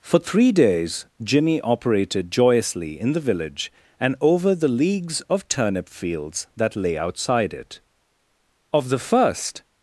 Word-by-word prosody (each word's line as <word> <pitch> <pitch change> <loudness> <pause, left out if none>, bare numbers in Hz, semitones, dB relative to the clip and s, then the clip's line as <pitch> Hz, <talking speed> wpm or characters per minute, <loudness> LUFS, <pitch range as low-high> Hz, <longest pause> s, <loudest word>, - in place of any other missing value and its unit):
For 170 - +3
three 230 +10 +4
days 85 - +2 0.2
Jimmy 150 +8 +2
operated 100 -6 -1
joyously 110 -9 +2
in 120 +7 0
the 170 - -1
village 80 - -4 0.3
and 130 +1 0
over 180 +5 +4
the 160 -4 +1
leagues 165 +5 -1
of 195 +1 -1
turnip 100 -8 -1
fields 80 -3 -6
that 110 -1 -2
lay 90 -5 -2
outside - - -1
it. - - -14 0.9
Of 145 -4 +1
the 135 0 0
first 235 - +1
120 Hz, 140 wpm, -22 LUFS, -, 0.9 s, three